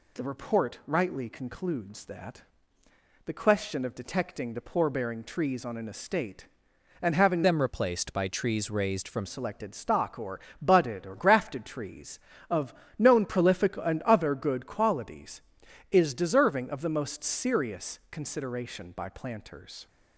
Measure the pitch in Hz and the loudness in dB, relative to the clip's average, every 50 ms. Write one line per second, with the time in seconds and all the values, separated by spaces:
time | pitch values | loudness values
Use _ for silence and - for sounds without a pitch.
0 | _ _ _ - 123 135 139 - - - 220 202 139 120 - - - - 147 170 | _ _ _ -8 -6 -6 -6 -8 -4 2 4 4 4 2 -4 -10 -6 0 0 2
1 | 185 180 - 139 123 110 - - 131 120 - - 185 180 160 123 95 98 104 - | 2 0 -2 -6 -6 -8 -8 -8 -8 -8 -6 -6 -4 -2 -2 -4 -6 -8 -14 -16
2 | - - 98 92 92 107 - - - _ _ _ _ _ _ _ _ _ _ _ | -12 -12 -12 -12 -12 -14 -14 -16 -20 _ _ _ _ _ _ _ _ _ _ _
3 | _ _ _ _ _ - 151 - - 214 208 190 - - - 139 127 123 113 - | _ _ _ _ _ -10 -10 2 4 4 4 4 2 -6 -4 -4 -4 -4 -6 -8
4 | 120 - - 185 170 - - - 131 117 113 120 - - - 175 165 151 131 139 | -12 -4 -2 -2 -2 -2 -6 -8 -8 -6 -6 -8 -10 -2 0 2 2 2 2 -2
5 | 123 117 117 113 113 - - 180 160 139 131 120 - 123 117 117 113 107 101 - | -2 -2 -4 -6 -10 -8 -4 -2 -2 -2 -2 -4 -6 -6 -6 -6 -8 -8 -10 -12
6 | - - - 175 127 101 92 - - _ _ _ _ _ _ _ _ _ _ - | -8 -4 -2 -2 -2 -4 -8 -14 -20 _ _ _ _ _ _ _ _ _ _ -2
7 | - 175 151 165 196 190 180 170 165 185 165 156 139 123 - - 104 90 90 - | -2 0 4 6 6 6 6 4 4 4 4 4 0 0 0 -2 -2 -2 -2 -4
8 | - - - 98 95 95 - - - 120 110 107 104 - 104 104 98 98 95 95 | -6 -4 -2 -2 -2 -2 -2 -2 -2 0 0 0 -2 -2 -2 0 0 0 0 -2
9 | - - - 120 98 - - 139 123 107 101 - 110 98 - - - - 226 180 | -6 -6 -6 -6 -6 -6 -8 -6 -6 -6 -6 -8 -12 -12 -12 -10 -2 0 0 0
10 | 113 - - - 110 95 95 - - - - - - 160 190 180 143 123 107 92 | 0 -2 -6 -8 -8 -8 -8 -10 -12 -20 -16 -4 4 6 6 6 6 2 -6 -8
11 | 90 95 95 101 - 185 214 214 - - - 123 98 - - 131 107 90 - - | -10 -12 -12 2 8 8 8 8 6 -2 -10 -10 -10 -10 -10 -8 -8 -8 -10 -14
12 | - - - - _ _ - - - _ 170 160 143 123 - - - - - - | -16 -16 -18 -18 _ _ -20 -20 -4 _ 0 0 0 -2 -10 -20 -20 -20 -4 6
13 | 214 254 247 226 202 - - 190 170 180 185 - 208 190 - - - 165 160 156 | 6 8 8 8 4 2 2 4 6 6 4 4 2 0 0 -2 -2 -2 -2 0
14 | - - 226 180 165 147 143 131 - 151 131 127 127 - - - 220 220 185 131 | 6 4 6 6 6 0 -2 0 0 -2 -2 -2 -6 -8 -2 0 2 2 2 0
15 | 104 - 76 73 73 - - - _ _ _ _ - - - - - _ - 185 | -4 -8 -12 -16 -16 -18 -20 -20 _ _ _ _ -20 -20 -20 -20 -8 _ 4 4
16 | 165 147 127 120 175 165 190 269 285 214 139 131 123 - 147 131 156 165 156 151 | 4 4 0 -2 -2 2 4 4 4 4 2 -2 -4 -4 -6 -4 -2 -2 0 0
17 | 143 - - - - - - - - 254 254 196 135 113 98 92 - - - - | -2 -2 -6 -8 -8 -8 -6 -4 -2 0 0 0 0 -2 -6 -8 -10 -14 -14 -16
18 | _ _ - 160 147 - - 160 139 127 120 123 120 113 - - 90 87 85 - | _ _ -10 -10 -10 -8 -6 -6 -6 -4 -6 -6 -6 -8 -10 -12 -14 -12 -10 -8
19 | 90 92 - - - 131 117 107 - - 80 71 67 - - - - _ _ _ | -8 -8 -10 -10 -10 -8 -8 -8 -10 -14 -16 -16 -16 -16 -18 -18 -18 _ _ _
20 | _ _ _ | _ _ _